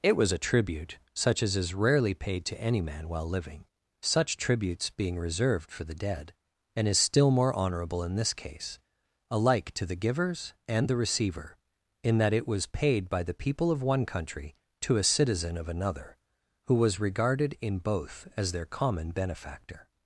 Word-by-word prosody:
It 210 +4 +6
was 100 - +4
a 90 - -1
tribute 85 -9 0 0.2
such - - +2
as 100 -3 +1
is 90 -1 -2
rarely 110 -1 +4
paid 90 +3 -5
to - - -4
any 115 -1 +1
man 80 -1 -8
while 80 -1 -5
living 80 -4 -6 0.4
such 160 -1 +3
tributes 100 -8 0
being 95 -4 -4
reserved 85 - 0
for - - -9
the 80 0 -10
dead 80 -2 -6 0.4
and 110 -1 +1
is 100 - +4
still 140 -2 +7
more 130 0 +4
honorable 90 -3 -2
in 85 +2 -4
this 110 +1 +2
case, - - -10 0.5
alike 110 -3 +3
to - - -2
the 90 0 -5
givers 145 - -2
and 110 -1 +1
the 130 - +1
receiver, 105 -6 -1 0.5
in 115 -1 +3
that 110 -1 +4
it 115 +2 +1
was 100 -6 -1
paid 125 -11 0
by 90 -2 -1
the 85 0 -5
people 145 +5 -1
of 155 -5 0
one 135 0 +2
country 80 -8 -8 0.2
to - - +2
a - - +1
citizen 90 - +3
of 85 0 -8
another, 85 -3 -5 0.5
who - - +2
was 115 -5 +4
regarded 120 +8 +1
in 105 -4 -2
both 100 +1 -4
as 95 -4 -1
their 85 -2 -5
common 80 +1 -2
benefactor. 95 -1 -8
100 Hz, 185 wpm, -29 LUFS, 85-120 Hz, 0.5 s, still